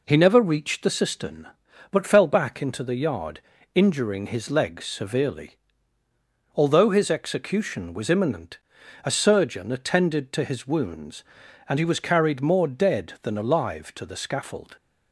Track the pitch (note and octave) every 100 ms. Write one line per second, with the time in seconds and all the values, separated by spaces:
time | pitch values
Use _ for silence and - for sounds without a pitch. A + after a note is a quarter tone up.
0 | - D3+ F3+ A#3+ G3 D3+ - - G3 -
1 | G3 - D2+ D#2+ D#2+ _ _ - - G3
2 | F#3+ G#3 E3 F#3 C#3 - C#3 - B2 B2
3 | D#3 A#2+ D#2 D2+ _ _ _ F#3 G3+ C#3
4 | A2+ G2 G2+ A#2 - D3 G#2 D#2+ - -
5 | G2 B2 C#3 D2+ D2+ _ _ _ _ _
6 | _ _ _ _ _ - D3 D#3 A3 G3
7 | G3 D#3+ - C3+ - G3+ G#3 - E2+ E2+
8 | A2 F#3 F3 F2+ E2+ - _ _ - -
9 | C#3 - G#3 G#3 D3 F#2+ G2 B2+ - F3+
10 | F3 D3+ C3 - C#3 B2 B2+ D#3+ G2+ D#2+
11 | D2+ - _ - - - - C#3+ E3 D#3+
12 | - F3 D#3 C3+ D3 F#3 D#3+ B2+ G3 A#2+
13 | E2+ - A#2+ G#2 A2+ D#3+ A2+ D#2+ D#2 -
14 | F#2 F#2 - C#3 - - - - _ _
15 | _